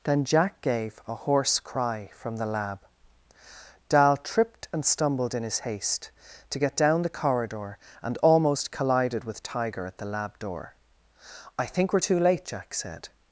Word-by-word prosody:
Then 145 -1 +2
Jack 160 +8 +2
gave 115 -5 -2
a 115 - -6
hoarse 140 +1 +3
cry 115 -6 -4
from 115 -1 -8
the 115 - -3
lab. 105 -3 -4 1.1
Dal 140 -1 +6
tripped 225 +11 -1
and 155 -4 -3
stumbled 135 -5 +2
in 120 - -3
his 110 - -1
haste 105 -5 -3 0.4
to - - -4
get 140 -1 0
down 155 +2 +4
the 170 - -1
corridor, 115 -9 -2 0.2
and 120 +1 -5
almost 160 -3 +5
collided 130 -3 +1
with 110 -2 -9
Tiger 115 -6 -4
at 95 0 -12
the 105 - -9
lab 105 0 -6
door. 90 -9 -9 0.8
"I - - +1
think 185 +1 -1
we're 195 - +6
too 185 -1 +2
late," 180 0 +3
Jack - - -10
said. - - -6
130 Hz, 165 wpm, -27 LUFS, 110-150 Hz, 1.1 s, Dal